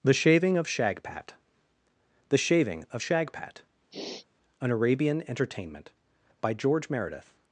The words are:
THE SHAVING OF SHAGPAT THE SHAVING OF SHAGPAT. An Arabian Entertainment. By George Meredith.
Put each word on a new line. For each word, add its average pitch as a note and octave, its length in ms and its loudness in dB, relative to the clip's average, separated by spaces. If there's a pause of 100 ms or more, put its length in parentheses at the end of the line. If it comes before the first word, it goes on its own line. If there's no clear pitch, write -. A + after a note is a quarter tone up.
THE C3+ 100 6
SHAVING E3 440 4
OF E3 100 -2
SHAGPAT - 680 -4 (920)
THE C#3 80 4
SHAVING A2+ 540 2
OF A#2+ 120 -6
SHAGPAT. - 600 -4 (960)
An B2+ 80 -2
Arabian C3+ 580 2
Entertainment. F2+ 640 -6 (540)
By A2+ 100 0
George C#3+ 380 0
Meredith. E2+ 420 -6 (180)